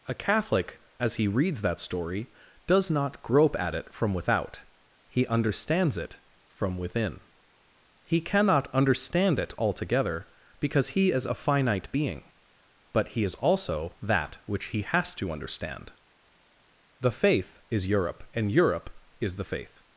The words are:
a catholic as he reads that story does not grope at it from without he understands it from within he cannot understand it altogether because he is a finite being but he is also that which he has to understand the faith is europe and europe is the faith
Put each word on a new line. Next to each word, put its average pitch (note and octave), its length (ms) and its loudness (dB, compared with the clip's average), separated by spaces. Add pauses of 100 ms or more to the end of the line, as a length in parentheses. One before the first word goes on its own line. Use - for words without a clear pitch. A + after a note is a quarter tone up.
a C3 80 -4
catholic - 640 0 (200)
as A#2+ 160 0
he G#2+ 120 2
reads B2 340 0
that F2+ 180 -2
story F2+ 520 -4 (340)
does F#3+ 240 4
not D3 320 -2
grope C#3+ 380 4
at E2+ 160 -2
it - 180 -6
from G#2 200 0
without F#2 520 -2 (420)
he B2 200 0
understands A#2 680 0
it - 260 -8 (260)
from F#2 300 -4
within F2+ 420 -2 (840)
he E3 160 0
cannot F#3 500 2
understand C#3 680 2
it - 220 -4
altogether G2+ 680 -2 (320)
because - 300 0
he F#3+ 220 2
is C3 160 0
a B2+ 80 -2
finite C3 560 0
being B2 400 -4 (600)
but G#2+ 160 2
he A2+ 140 0
is F#2+ 120 0
also F2 680 0
that F2+ 460 -2
which G2+ 180 -2
he A2 160 -4
has - 340 0
to F#2 160 -4
understand D2 600 -8 (1080)
the B2 120 2
faith C#3 480 2 (100)
is F#2+ 180 0
europe F#2+ 380 0 (100)
and G#2+ 180 0
europe A2 380 2 (300)
is F#2 160 -4
the G2 100 -6
faith - 360 -8 (160)